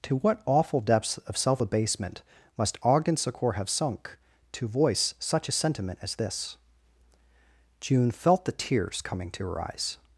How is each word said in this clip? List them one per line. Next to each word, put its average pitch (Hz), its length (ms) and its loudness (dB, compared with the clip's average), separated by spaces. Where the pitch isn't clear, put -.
To 139 140 -2
what 214 280 0
awful 143 360 2
depths 110 380 2
of - 180 -8
self 131 240 2
abasement 110 600 -2
must 110 260 0
Ogden 156 320 4
Secor 123 400 -2
have 98 140 -4
sunk - 480 -4
to 123 140 -4
voice 120 520 2
such - 300 -2
a 135 40 -4
sentiment 143 480 -2
as - 140 -8
this! - 420 -6
June 123 300 4
felt 180 340 4
the - 80 0
tears - 480 -2
coming 90 300 -6
to - 140 -6
her 87 160 -4
eyes. - 360 -6